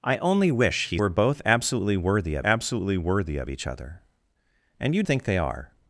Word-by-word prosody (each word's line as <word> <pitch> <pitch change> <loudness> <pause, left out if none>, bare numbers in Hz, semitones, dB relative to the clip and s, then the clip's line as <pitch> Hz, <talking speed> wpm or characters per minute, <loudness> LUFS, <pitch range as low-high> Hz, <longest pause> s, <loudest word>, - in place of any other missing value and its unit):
"I 130 +1 +1
only 190 +1 +3
wish," 125 -5 +2
he - - -3
were 105 -1 +1
both 130 - +1
absolutely 110 -3 +2
worthy 95 -4 -1
of 105 - -5
absolutely 105 -3 0
worthy 90 -4 -2
of 65 0 -7
each 65 - -8
other!" 80 +9 -11 0.8
"And 140 +6 -1
you 210 - +2
think 140 -7 0
they 95 -4 0
are?" 90 - -4
105 Hz, 195 wpm, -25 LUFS, 90-130 Hz, 0.8 s, only